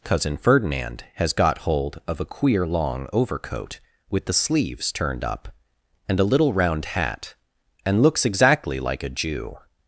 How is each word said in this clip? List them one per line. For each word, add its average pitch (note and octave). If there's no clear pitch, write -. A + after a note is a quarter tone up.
Cousin D#2+
Ferdinand C#2+
has E2
got E2
hold D2
of D#2+
a -
queer G#2
long C#2+
overcoat C#2+
with G2
the F2+
sleeves G#2+
turned C2
up, A1
and F#2+
a G2
little C3+
round E2+
hat, -
and G2+
looks D3+
exactly A2
like C2
a C#2
Jew. B1+